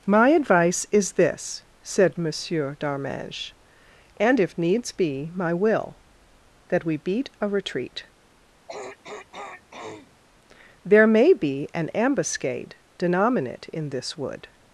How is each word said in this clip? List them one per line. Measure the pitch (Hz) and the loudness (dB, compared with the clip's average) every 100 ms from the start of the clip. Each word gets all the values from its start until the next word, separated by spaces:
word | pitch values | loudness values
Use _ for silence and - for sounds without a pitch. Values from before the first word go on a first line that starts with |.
| - | 4
"My | 208 247 | 4 6
advice | 330 269 180 170 180 - | 4 4 4 4 0 0
is | 208 196 | 0 2
this," | - 165 - - - _ _ | 2 2 0 -12 -14 _ _
said | - - 180 - | -6 2 2 2
Monsieur | 160 - - 165 139 143 | -6 -6 -4 -4 -4 -4
d'Arminges, | 147 139 139 - - - - _ _ _ _ _ _ _ | -6 -4 -6 -8 -10 -12 -14 _ _ _ _ _ _ _
"and | 214 262 | 2 2
if | 170 - | 0 0
needs | 170 214 - | 0 0 -2
be, | - 170 135 160 | -2 -2 -2 -8
my | 180 170 | -6 -4
will, | 170 214 196 - - _ _ _ _ _ _ _ | 0 0 0 -4 -16 _ _ _ _ _ _ _
that | 175 170 | -2 -2
we | 151 | -4
beat | - 208 277 _ | -2 -4 -4 _
a | 208 | -4
retreat. | 196 - - 123 - - _ _ _ _ _ - - 127 135 - 208 - - - - _ - 107 107 - _ _ _ _ - - _ | -4 -4 -8 -8 -14 -18 _ _ _ _ _ -18 -14 -14 -16 -18 -18 -16 -18 -16 -18 _ -16 -16 -16 -20 _ _ _ _ -20 -20 _
There | 180 208 220 | 4 6 8
may | 220 294 | 6 6
be | 381 151 135 147 | 4 2 -4 -6
an | 170 156 | -6 -4
ambuscade | - 240 233 151 - 139 123 - - _ - | 0 0 0 -2 -4 -4 -6 -10 -20 _ -4
denominate | 175 175 220 240 123 - - | 0 2 2 0 -4 -10 -12
in | 170 151 | -10 -6
this | 131 - | -8 -10
wood." | - 131 - - _ _ | -8 -10 -10 -18 _ _